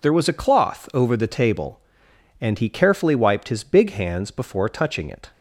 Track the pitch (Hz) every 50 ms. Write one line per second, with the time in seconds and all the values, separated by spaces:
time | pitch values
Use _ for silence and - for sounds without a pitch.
0 | - 147 156 170 151 - - - - 262 277 233 - - - - - - - 131
1 | 123 117 120 110 113 104 - - 123 113 101 87 73 67 - _ _ _ _ _
2 | _ _ _ _ _ _ _ - 123 110 107 - 117 107 - - 175 196 190 -
3 | - 160 147 123 113 101 104 104 - - 123 110 - - - 190 220 101 - 104
4 | 95 87 87 90 101 - - - 127 - - 95 95 92 - - 156 151 - -
5 | 78 71 - - - - _ _